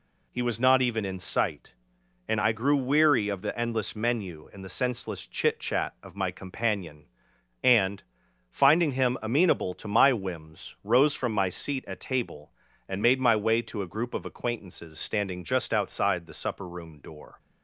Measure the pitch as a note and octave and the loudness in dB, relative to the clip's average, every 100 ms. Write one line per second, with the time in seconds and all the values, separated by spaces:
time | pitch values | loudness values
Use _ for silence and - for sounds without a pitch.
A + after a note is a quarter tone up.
0 | _ _ _ B2 A#2+ G#2+ B2+ C3 B2+ A2 | _ _ _ -2 -2 4 4 6 4 0
1 | G2 F#2+ - B2+ G2+ D2 - _ _ _ | -2 -4 -2 0 0 -2 -20 _ _ _
2 | _ _ - G#2+ A2 A2+ C3 C#3+ B2+ D3 | _ _ -4 0 0 2 2 2 2 4
3 | D#3 C3+ G2+ G2 G2+ A2 A#2+ A2+ G#2 G#2+ | 4 4 2 -2 -2 -2 0 0 -2 -2
4 | A#2 A#2+ F#2+ D#2+ D#2+ G2+ F#2+ - B2+ A#2+ | 0 0 -4 -8 -12 -10 -10 -2 -2 -2
5 | - G2 - - D3+ - - G2 D#2 _ | -6 -6 -6 0 0 0 -2 0 -2 _
6 | F#2+ F#2 F#2 - F#2 - A#2 G#2 E2+ D2+ | -12 -2 -2 -2 -10 -2 -2 0 -6 -12
7 | D2+ _ _ _ _ _ B2+ A#2 F#2+ G2 | -20 _ _ _ _ _ 2 2 2 -4
8 | _ _ _ _ _ - C#3 E3 E3 B2+ | _ _ _ _ _ 4 6 6 2 2
9 | B2+ B2+ G#2+ C3+ F3+ A2+ F#2+ F2+ G#2+ A2 | 2 0 0 2 2 2 0 -4 0 4
10 | C3+ A#2 F#2+ E2 D#2 D#2 - - G2+ B2 | 4 4 -2 -6 -10 -14 -16 -14 2 4
11 | D3 - A#2+ G#2 F#2+ - - C3+ - F#2+ | 4 2 0 2 0 -2 -4 -6 -6 -10
12 | - C3 F2+ D2+ D2 _ _ _ - F#2+ | -2 -2 -2 -8 -14 _ _ _ -6 0
13 | A#2 C3 B2+ A2 G#2+ A2+ A2+ A2 F#2 G#2+ | 2 4 4 4 4 2 0 -4 -4 -4
14 | A#2+ G#2 F2+ - B2 A#2+ F#2 - E2 D#2 | -4 -4 -6 -4 -4 -4 -8 -12 -12 -8
15 | - G#2 G2 F2+ E2+ B2+ - A2 F#2+ - | -4 -2 -2 -4 0 -2 2 0 0 0
16 | G2+ F2+ E2 - G#2+ - F#2 F2 E2 D2 | 0 0 -4 -6 -6 -4 -8 -6 -10 -12
17 | E2 D2+ C2+ - _ _ | -12 -12 -14 -18 _ _